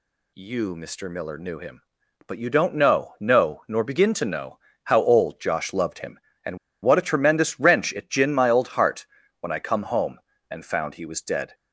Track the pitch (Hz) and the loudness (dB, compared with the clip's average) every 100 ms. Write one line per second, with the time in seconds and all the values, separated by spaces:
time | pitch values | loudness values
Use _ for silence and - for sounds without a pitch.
0 | _ _ _ - 95 123 104 82 80 - | _ _ _ -20 -8 -4 -4 -6 -10 -10
1 | 95 87 78 76 90 78 80 64 _ _ | -8 -8 -8 -8 -8 -8 -12 -16 _ _
2 | _ _ - 98 120 147 170 151 143 85 | _ _ -12 -8 0 0 0 2 2 2
3 | - - 104 123 82 71 - 110 113 139 | -2 -8 4 4 4 -2 -4 -4 -2 0
4 | 202 226 113 78 67 - _ _ - 117 | 0 0 -4 -4 -8 -16 _ _ 2 4
5 | 101 120 85 - 90 82 - 95 85 - | 6 4 4 -4 -2 -2 -2 -2 -2 -4
6 | - - _ _ - 90 _ _ 110 160 | -14 -14 _ _ -10 -10 _ _ 2 2
7 | 170 147 143 160 160 - 151 147 - - | 2 2 2 2 0 2 2 2 0 -8
8 | - 135 139 139 127 120 123 - 90 - | -4 0 2 2 4 4 2 0 0 0
9 | - _ _ _ 85 78 - 110 98 117 | -18 _ _ _ -6 -6 -2 -4 -2 -2
10 | 76 65 _ _ _ 82 - 85 76 78 | -2 -8 _ _ _ -14 -6 -4 -4 -8
11 | 80 82 - 78 65 - _ | -10 -10 -4 -6 -6 -14 _